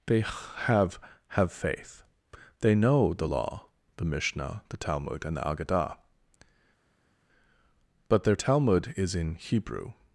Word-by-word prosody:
They 115 Hz, -1 st, +4 dB
have 110 Hz, -, 0 dB, 0.3 s
have -, -, +2 dB
faith; -, -, -5 dB, 0.6 s
they 110 Hz, -2 st, +6 dB
know 115 Hz, -, +5 dB
the 80 Hz, -1 st, -3 dB
Law, 75 Hz, -4 st, -3 dB, 0.3 s
the -, -, -5 dB
Mishnah, 75 Hz, -4 st, -3 dB
the -, -, -10 dB
Talmud 70 Hz, 0 st, -4 dB
and 80 Hz, +1 st, -4 dB
the 70 Hz, -, -4 dB
Agadah; 75 Hz, 0 st, -1 dB, 2.1 s
but -, -, +4 dB
their 105 Hz, -2 st, +4 dB
Talmud 130 Hz, -, +3 dB
is 95 Hz, -2 st, -1 dB
in 80 Hz, -2 st, -3 dB
Hebrew. 105 Hz, +5 st, -4 dB
90 Hz, 125 wpm, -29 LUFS, 80-110 Hz, 2.1 s, they